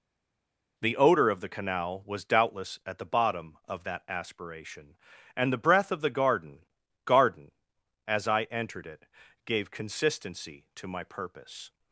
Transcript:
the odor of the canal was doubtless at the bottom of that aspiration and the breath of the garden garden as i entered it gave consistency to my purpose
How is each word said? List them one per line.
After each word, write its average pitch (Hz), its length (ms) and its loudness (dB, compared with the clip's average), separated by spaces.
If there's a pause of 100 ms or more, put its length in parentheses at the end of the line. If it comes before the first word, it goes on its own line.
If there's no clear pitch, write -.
(800)
the 113 160 0
odor 143 340 8
of 95 100 0
the 101 100 -8
canal 92 560 -4
was 101 180 -6
doubtless 110 600 2
at 92 140 -10
the 104 60 -8
bottom 90 520 0 (100)
of 90 160 -8
that 90 240 -8
aspiration 82 880 -12 (400)
and 127 160 0
the 127 60 0
breath 180 340 4
of 160 100 -4
the 147 100 0
garden 101 480 -2 (440)
garden 117 480 4 (540)
as 107 220 0
i 110 160 2
entered 113 420 -6
it 78 200 -16 (400)
gave 110 260 -2
consistency 104 1040 -6
to 98 120 -12
my 90 140 -6
purpose - 680 -14 (200)